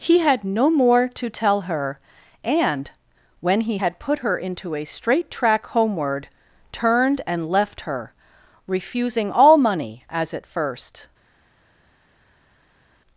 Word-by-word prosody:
He 340 Hz, +1 st, +5 dB
had 285 Hz, -10 st, +2 dB
no 220 Hz, +10 st, +2 dB
more 250 Hz, -4 st, +5 dB
to 245 Hz, -1 st, -6 dB
tell 205 Hz, -2 st, +1 dB
her; 150 Hz, -7 st, -5 dB, 0.4 s
and, 150 Hz, -, 0 dB, 0.5 s
when 185 Hz, +5 st, +1 dB
he 225 Hz, -2 st, -3 dB
had 175 Hz, -3 st, -2 dB
put 295 Hz, +1 st, -2 dB
her 240 Hz, -, -1 dB
into 180 Hz, -3 st, -7 dB
a 150 Hz, -, -5 dB
straight 250 Hz, -, -1 dB
track 220 Hz, -3 st, +1 dB
homeward, 155 Hz, -12 st, -1 dB, 0.4 s
turned 250 Hz, +4 st, +2 dB
and 170 Hz, -1 st, -4 dB
left 205 Hz, +2 st, 0 dB
her, -, -, -7 dB, 0.5 s
refusing 220 Hz, +3 st, -3 dB
all 310 Hz, +9 st, +9 dB
money 165 Hz, -, -1 dB
as 165 Hz, -1 st, -4 dB
at -, -, -8 dB
first. -, -, -7 dB
210 Hz, 130 wpm, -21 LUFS, 175-245 Hz, 0.5 s, all